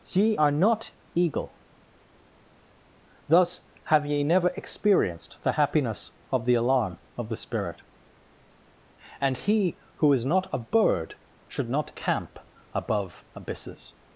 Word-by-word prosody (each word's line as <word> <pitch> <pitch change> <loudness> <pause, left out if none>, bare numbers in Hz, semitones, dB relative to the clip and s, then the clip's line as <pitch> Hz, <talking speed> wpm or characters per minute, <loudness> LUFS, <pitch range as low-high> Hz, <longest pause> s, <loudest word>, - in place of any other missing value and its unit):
Ye 210 +3 +2
are 150 -4 +4
not 210 +10 +2 0.2
eagle: 170 -2 -1 1.7
thus 175 +3 +5 0.2
have 155 -2 +4
ye 145 0 0
never 175 +4 +3
experienced 190 - +1
the - - +2
happiness - - +1 0.2
of 125 -2 0
the 125 0 +4
alarm 120 -7 +1 0.2
of 120 -3 -5
the 110 - -3
spirit. 105 -8 -3 1.4
And 135 -2 +1
he 200 -1 +1 0.2
who 150 -2 +4
is 125 -3 +2
not 185 +7 +1
a - - 0
bird 115 - +1 0.3
should - - -4
not - - -2
camp - - -3 0.3
above 100 -5 -3
abysses. - - -4
145 Hz, 125 wpm, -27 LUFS, 120-185 Hz, 1.7 s, thus